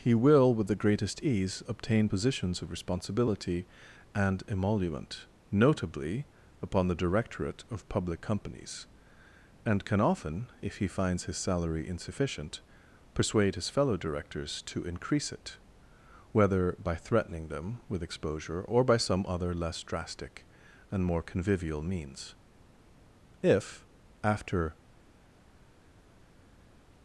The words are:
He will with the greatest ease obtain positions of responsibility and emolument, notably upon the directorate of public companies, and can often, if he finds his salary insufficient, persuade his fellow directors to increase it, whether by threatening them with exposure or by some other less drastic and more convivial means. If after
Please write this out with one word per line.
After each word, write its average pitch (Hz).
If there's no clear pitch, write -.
He 117
will 127
with 107
the 104
greatest 104
ease 98
obtain 110
positions 95
of 85
responsibility 92
and 98
emolument, 92
notably 101
upon 92
the 90
directorate 87
of -
public 87
companies, -
and 101
can 101
often, 113
if -
he 101
finds 90
his 82
salary 82
insufficient, 90
persuade 101
his 90
fellow 135
directors 76
to -
increase 90
it, -
whether 95
by 87
threatening 82
them 82
with 87
exposure 78
or 120
by 127
some 95
other 87
less 82
drastic -
and 95
more 85
convivial 87
means. 78
If -
after 98